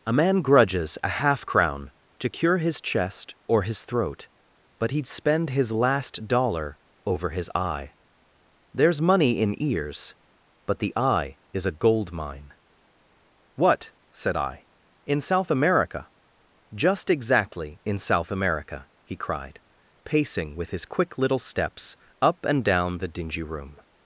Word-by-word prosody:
A 115 - -1
man 185 +8 +4
grudges 95 - +5
a - - +1
half 140 -2 +1
crown 70 0 +1 0.3
to - - -2
cure 170 +2 +2
his 165 -2 -1
chest 90 +1 -2
or 115 -2 +4
his 110 +2 -3
throat, 115 - -4 0.5
but 115 - 0
he'd 150 +1 -2
spend 155 +3 +1
his 130 -3 +1
last 125 -1 0
dollar 85 - 0 0.3
over 90 -1 -1
his 90 +2 -5
eye. 80 -7 -3 0.8
There's 165 -2 +4
money 160 - +4
in 105 -2 +2
ears, 115 - -3 0.5
but - - -2
the - - -2
eye - - +1 0.2
is 95 0 -2
a 85 -5 -3
gold 110 -1 +2
mine." 75 -4 -10 1.0
"What!" - - +2 0.2
said - - -2
I, - - -4 0.4
"in 145 0 0
South 185 +5 +1
America?" 155 +7 +2 0.6
"Just 180 - +2
exactly 110 - 0
in 100 -1 -2
South 85 -3 +1
America," 95 -6 -2 0.2
he - - -10
cried, - - -7 0.4
pacing 125 - 0
with 85 0 -7
his - - -4
quick - - -2
little 130 0 +2
steps - - -2 0.3
up - - +4
and 145 -4 +1
down 90 -2 +2
the 90 -2 -7
dingy 80 -1 -5
room. 75 -2 -11
110 Hz, 145 wpm, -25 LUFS, 85-140 Hz, 1.0 s, grudges